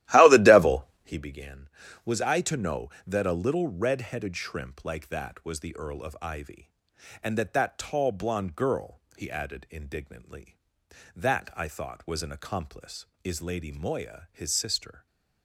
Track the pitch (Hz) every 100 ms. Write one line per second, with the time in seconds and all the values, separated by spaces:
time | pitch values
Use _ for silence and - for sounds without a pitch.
0 | - 127 160 131 104 104 78 65 - _
1 | - 78 71 67 69 67 69 - - -
2 | - 110 120 165 - 151 90 65 60 -
3 | - 101 95 85 104 170 170 87 117 135
4 | 117 123 104 85 - 80 64 65 85 80
5 | - 80 65 - 82 80 85 - 78 71
6 | 78 - 82 76 73 - - _ _ _
7 | - - 110 113 113 135 117 - - 147
8 | 139 98 110 110 95 76 135 98 50 -
9 | _ - 95 73 71 67 - 80 71 76
10 | 71 60 60 71 - _ _ _ _ -
11 | - - 110 127 - - 80 - 69 58
12 | - 82 78 71 - 98 78 - - -
13 | - _ 92 82 85 90 80 71 90 156
14 | 58 - - - - - 110 - - -
15 | _ _ _ _